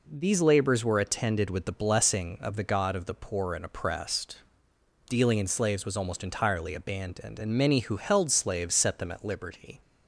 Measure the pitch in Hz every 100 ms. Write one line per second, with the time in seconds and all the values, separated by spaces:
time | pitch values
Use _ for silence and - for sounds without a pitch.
0 | - 151 180 196 160 147 135 123 117 104
1 | 101 - 117 107 101 92 90 98 107 107
2 | - 104 85 95 110 104 95 98 95 95
3 | 90 92 - 101 92 82 85 - 92 82
4 | 82 - - - _ _ _ _ _ _
5 | - 120 120 110 98 - 110 101 - 101
6 | 92 87 95 - 110 90 82 - - 95
7 | 95 92 110 110 110 117 143 135 - 101
8 | - 202 160 - 107 90 85 - 104 -
9 | 90 87 104 95 90 - - 131 _ _